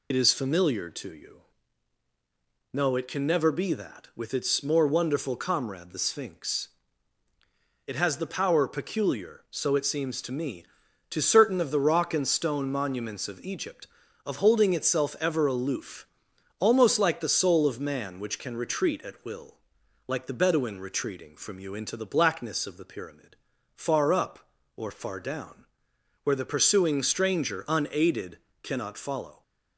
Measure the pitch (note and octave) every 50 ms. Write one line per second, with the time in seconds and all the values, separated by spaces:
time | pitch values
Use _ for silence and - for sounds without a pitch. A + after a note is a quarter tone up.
0 | _ _ C3 C3 B2 - - - C#3 C3+ D3 F3+ F#3+ D#3 B2 G2+ F2 E2 D#2+ -
1 | - F#2+ D#2+ D2+ D2+ C#2+ - - _ _ _ _ _ _ _ _ _ _ _ _
2 | _ _ _ _ _ _ _ _ _ _ _ _ _ _ - D3 C#3+ C3+ B2+ B2+
3 | B2+ - - C#3 C#3 D3 E3+ F3 D3+ D#3+ C#3+ D3+ G3 F#3+ D3 G#2 F#2+ D#2+ - -
4 | - - _ - A2+ - - B2+ - - - - - C#3+ D#3+ E3 D#3+ C#3+ C#3+ E3+
5 | E3+ D#3+ C#3+ C3+ - C3+ B2+ - - F3+ F3+ D3+ B2+ G#2+ F#2+ F2+ F2 F2 F#2 F#2+
6 | - - - D3 C3+ G2 D#2+ _ - - - - - - _ _ _ _ _ _
7 | _ _ _ _ _ _ _ _ _ _ _ _ _ _ _ _ _ - B2+ C3
8 | F3 E3+ C3 C3 E3 D3 - F3+ G3 F#3 E3+ D3+ C#3 A#2+ - D3 C#3 - - A3
9 | G#3 F#3 C#3 G#2+ F2 D#2+ D2+ - _ _ - - - D3 C#3 C#3 C#3 - - D3
10 | C#3 C3 A#2+ - - - B2+ D3+ E3 C#3 G2 F2 - _ _ _ _ _ _ _
11 | _ _ - D3 - - - A3+ A3 G#3+ F#3+ F3+ E3+ C3+ C#3+ C#3+ C#3 D3+ D#3+ E3+
12 | F3 F3 - D3+ C#3 - - - - D#3 D3 C#3+ C#3 C3+ C3+ C#3 C#3+ C#3+ C3 B2
13 | A#2 A2+ G#2 G2 - - F#2+ F#2 - F#2 G2 - - G2+ - _ - _ _ _
14 | _ _ _ _ _ C#3 C3+ - F3+ G#3+ A#3 G#3+ G#3+ F#3+ F3+ D#3 - - - D#3+
15 | D3 C#3 - - D3+ E3 D#3 D#3+ D3+ C#3 B2+ B2 B2+ C#3 C#3 A2+ - - - -
16 | - _ _ _ _ _ _ _ _ _ _ _ F#3 A3 B3 C4 B3+ A3 - -
17 | G#3 F3 D3+ - - - - - - F#3 E3+ D#3+ D3+ C#3+ A#2 A#2+ C#3+ C#3+ C#3+ C3
18 | G#2+ F#2+ F2+ F#2 G2+ G#2 - - - C3 A#2+ A#2 B2 A#2+ - - F#3+ E3 A2 F#2+
19 | - G2+ F#2 - _ A#2 G#2+ F2 D2 - _ _ _ _ _ _ _ _ _ _
20 | _ - C3 B2 - - B2+ A2+ F3+ F#3 E3+ D3+ B2+ A2+ G2+ F#2 F#2+ F#2+ - -
21 | - A2+ F#2+ - D#2+ D2+ D2+ - - - G2 F#2 F#2+ G2 G2 G#2+ A2 - - A2
22 | A2 G2 - D3+ E3+ D#3+ D#3 - B2+ A2 F#2+ - - G2+ F2 F#2 F#2 - - G#2
23 | F2+ D#2+ D2+ D2+ - _ _ _ _ _ _ _ _ _ _ - - - D#3+ D#3
24 | C#3+ D3 F3+ F#3 B2 - - - _ _ _ _ _ _ _ - A2+ G#2 - -
25 | - A2 F#2 F#2+ - C3 D3+ D#3 G2+ - - - _ _ _ _ _ _ _ _
26 | _ _ _ _ _ C#3+ C#3 B2+ B2+ - - C3+ - - - G3+ F3+ D#3+ D3 C#3
27 | B2+ - - - F#3+ F#3+ F#3+ E3+ C#3 - G#2 F#2 - - D#3+ D#3+ D3 - - D3+
28 | D#3+ E3+ D3 A2+ F#2 F2+ - _ _ _ _ _ - - C#3 B2+ A2 G#2 G#2 -
29 | - C#3+ C#3 B2 F#2 D2+ - - _ _ _ _ _ _ _